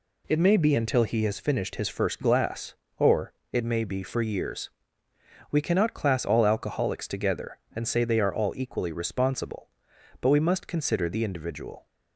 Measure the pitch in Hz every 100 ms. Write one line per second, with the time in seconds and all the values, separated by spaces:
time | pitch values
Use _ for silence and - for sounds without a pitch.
0 | _ _ _ 156 180 208 151 131 113 127
1 | 113 110 107 - - 135 95 - 104 -
2 | 98 - 117 123 120 - - _ _ _
3 | 147 85 - _ _ 120 117 113 110 95
4 | 92 120 110 101 71 - - _ _ _
5 | _ _ _ - - 147 147 175 220 -
6 | 147 131 - 113 104 110 107 - 117 -
7 | - 98 98 85 - - _ - 117 120
8 | 117 113 98 - 104 - 131 - 90 80
9 | - - 131 135 73 - - _ _ _
10 | - - 127 147 160 185 - 170 - 98
11 | 85 110 107 85 80 78 62 - _ _
12 | _